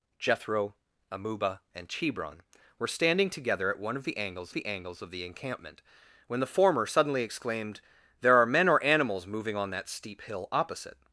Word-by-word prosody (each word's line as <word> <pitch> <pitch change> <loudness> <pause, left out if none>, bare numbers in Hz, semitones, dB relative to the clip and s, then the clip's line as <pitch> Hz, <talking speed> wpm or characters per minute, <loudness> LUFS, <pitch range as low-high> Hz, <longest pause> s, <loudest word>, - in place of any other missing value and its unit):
Jethro, 105 -1 0 0.4
Amuba, 100 -1 -4
and 90 0 -13
Chebron - - -4 0.4
were - - -3
standing 170 +4 +3
together 155 -7 -1
at - - -2
one 110 +6 -4
of 135 - -10
the - - -4
angles 90 -4 -6
the - - -5
angles 90 -4 -7
of 85 - -12
the 90 -1 -7
encampment 90 0 -10 0.5
when 120 +1 -4
the 130 - 0
former 190 +5 +4
suddenly 145 -5 +2
exclaimed: 110 -2 -6 0.4
"There 125 0 +9
are 120 - +9
men 165 +9 +5
or 150 - +6
animals 140 -11 +4
moving 110 +2 -5
on 100 -1 -3
that 95 +1 -6
steep 105 -3 -9
hill - - -8
opposite! - - -3
110 Hz, 180 wpm, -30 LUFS, 95-135 Hz, 0.5 s, There